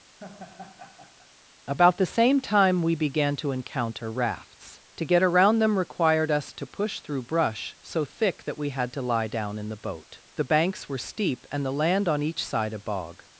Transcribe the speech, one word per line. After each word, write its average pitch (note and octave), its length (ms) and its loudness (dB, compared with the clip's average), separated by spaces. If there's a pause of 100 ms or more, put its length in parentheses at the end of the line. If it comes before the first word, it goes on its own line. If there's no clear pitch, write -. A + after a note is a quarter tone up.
(1700)
About F3 300 6
the F#3 80 2
same B3+ 340 4
time F#3+ 440 4
we E3 100 2
began D3 440 0
to C#3+ 120 -2
encounter A#2+ 640 -4
rafts. - 680 -6 (160)
To E3 80 -4
get F3 180 4
around F#3 340 6
them G#3+ 220 2
required D#3+ 500 2
us D3 240 -2
to C3+ 120 -8
push - 340 -6
through C#3 240 -6
brush C#3 580 -2
so D#3 240 -2
thick - 380 -2
that C3 140 -6
we C#3+ 120 -4
had B2+ 240 -4
to C#3 80 -4
lie A#2 260 0
down G#2+ 300 -4
in G#2+ 120 -6
the A2 60 -6
boat. F2 460 -10 (140)
The D3+ 80 -2
banks E3 440 0
were C3+ 120 -6
steep - 500 -4
and C#3+ 160 -4
the C3+ 80 -2
land F3+ 340 0
on D3 140 0
each D#3 220 -4
side A2 280 -2
a G#2+ 60 -8
bog. F#2 460 -6 (160)